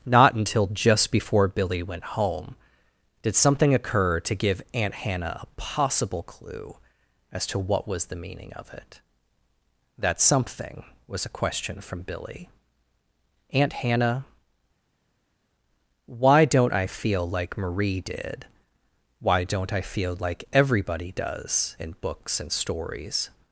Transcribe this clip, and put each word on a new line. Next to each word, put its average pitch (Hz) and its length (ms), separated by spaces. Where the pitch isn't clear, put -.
Not 123 280
until 107 340
just 107 440
before 101 360
Billy 92 360
went 87 200
home 87 520
did 107 120
something 143 360
occur 95 480
to - 140
give 98 300
Aunt 104 220
Hannah 87 500
a - 160
possible 120 640
clue - 560
as - 180
to - 100
what 95 280
was 92 200
the 87 100
meaning 87 400
of - 160
it. - 300
That 92 240
something - 600
was - 200
a - 80
question - 480
from 90 180
Billy. 85 480
"Aunt 139 240
Hannah, 120 500
why 135 400
don't 127 280
I 95 120
feel 92 420
like 90 300
Marie 95 440
did? - 440
why 92 220
don't 95 300
I 95 80
feel 90 340
like 87 380
everybody 98 580
does - 680
in 80 220
books - 400
and 87 100
stories? - 800